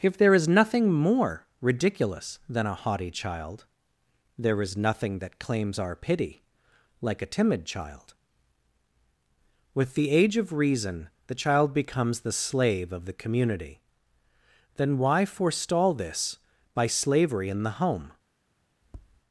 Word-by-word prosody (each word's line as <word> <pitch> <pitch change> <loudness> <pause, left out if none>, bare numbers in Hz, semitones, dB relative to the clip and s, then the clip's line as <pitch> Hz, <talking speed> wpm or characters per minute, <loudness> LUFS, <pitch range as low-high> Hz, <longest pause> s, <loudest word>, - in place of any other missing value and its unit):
If 190 0 +2
there 200 -1 +8
is 175 -4 +6
nothing 220 +4 +5
more 200 - +2 0.2
ridiculous 135 +11 -1
than 115 -3 -1
a 105 - -2
haughty 95 -3 -4
child, 85 -2 -8 0.7
there 115 -4 0
is 100 -2 -3
nothing 110 -1 -1
that 95 -1 -12
claims 105 -5 -4
our 90 -1 -4
pity 175 +2 -3 0.6
like - - -3
a - - -5
timid 210 - +1
child. - - -10 1.6
With 130 -1 0
the 150 0 +1
age 195 +9 +5
of 200 -7 -1
reason 110 - -1 0.2
the 130 - -7
child 145 +3 +3
becomes 125 -4 -1
the 115 - -4
slave 110 -9 0
of 90 -1 -9
the 95 - -9
community; 115 -2 -3 0.9
then 140 0 +1
why 140 +8 +4
forestall 180 -1 +1
this 85 - -4 0.3
by 120 -1 +1
slavery 140 - +2
in 100 +1 -4
the 110 0 -4
home? 155 - -2
125 Hz, 135 wpm, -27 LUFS, 100-170 Hz, 1.6 s, there